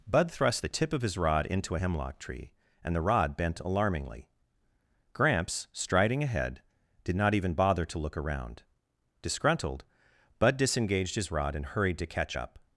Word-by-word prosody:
Bud 170 +1 +4
thrust - - +1
the - - -3
tip 160 0 -1
of 150 -5 -1
his 105 -6 -1
rod 80 -3 +2
into 95 +1 -2
a - - -1
hemlock 75 -7 -3
tree - - -11 0.3
and 85 +1 -2
the 80 - 0
rod 70 -2 +3
bent 85 -1 -2
alarmingly. 90 - -2 0.8
Gramps, - - +2
striding 105 +10 +2
ahead, 85 - -2 0.4
did 90 - -2
not 105 +1 +3
even 95 -4 +1
bother 95 -1 +3
to 85 - -8
look 75 -1 -6
around. 65 -6 -6 0.6
Disgruntled, 65 +1 0 0.5
Bud 130 - +6
disengaged 110 -9 +1
his 100 -7 -3
rod 70 -2 -2
and 70 -1 -6
hurried 90 +2 0
to 85 - -4
catch 80 - -3
up. - - -8
90 Hz, 170 wpm, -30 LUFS, 75-105 Hz, 0.8 s, Bud